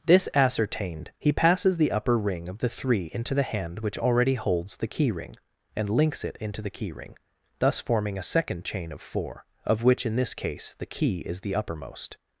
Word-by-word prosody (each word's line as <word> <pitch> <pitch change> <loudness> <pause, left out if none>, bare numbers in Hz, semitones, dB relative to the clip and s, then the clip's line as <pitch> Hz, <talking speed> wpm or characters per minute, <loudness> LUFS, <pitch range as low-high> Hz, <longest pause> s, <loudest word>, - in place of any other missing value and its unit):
This 180 +2 +8
ascertained, 110 - +1
he 150 - +4
passes 180 +5 +4
the 155 -2 +3
upper 115 +3 +2
ring 95 -5 -3
of 95 - -8
the 125 +2 0
three 115 -10 -1
into 120 +3 -1
the 140 - +4
hand 95 -7 -4
which 105 -2 -3
already 125 +2 +3
holds 90 -5 -2
the - - -3
key - - +1
ring, - - -8 0.4
and 105 -1 -2
links 150 +8 +2
it - - -5
into 105 -1 -5
the 105 - -4
key - - -6
ring, - - -13 0.4
thus - - +4
forming 105 -4 0
a 95 - -5
second 105 - 0
chain 85 -5 -4
of 75 - -11
four, - - -6 0.2
of 110 +1 +1
which 125 +1 +5
in 115 -1 -1
this 125 -1 +2
case - - -5
the - - -6
key 90 - -1
is 85 +3 -5
the 100 -1 -3
uppermost. 80 -10 -5
110 Hz, 210 wpm, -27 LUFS, 95-125 Hz, 0.4 s, This